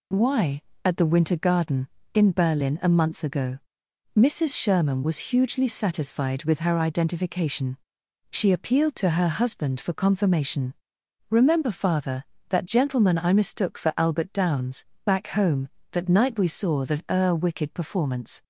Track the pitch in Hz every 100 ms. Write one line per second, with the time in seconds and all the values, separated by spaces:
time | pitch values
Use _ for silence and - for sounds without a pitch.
0 | _ 190 240 277 156 143 _ - 190 175
1 | 160 170 165 165 180 180 165 131 131 -
2 | - 214 208 180 165 151 139 147 180 170
3 | 160 - 147 139 127 135 _ _ _ _
4 | _ 214 269 - 320 - - 185 151 131
5 | 143 165 - 247 254 - 254 - 190 165
6 | 143 - 135 135 156 156 170 170 160 170
7 | 165 165 180 180 156 - 131 131 _ _
8 | _ _ _ - 202 180 - 269 311 -
9 | 180 160 175 156 233 - 139 131 - -
10 | 196 196 196 170 143 143 127 - _ _
11 | _ _ _ 226 262 330 277 - 185 160
12 | 139 131 - - _ 180 180 233 277 262
13 | 196 170 175 202 202 - 185 - 160 -
14 | 165 160 165 196 180 139 127 131 - -
15 | - 190 - 214 190 139 135 - - 180
16 | 175 185 254 214 180 - 185 143 135 151
17 | - 185 185 170 175 - 147 - 160 190
18 | 143 123 - -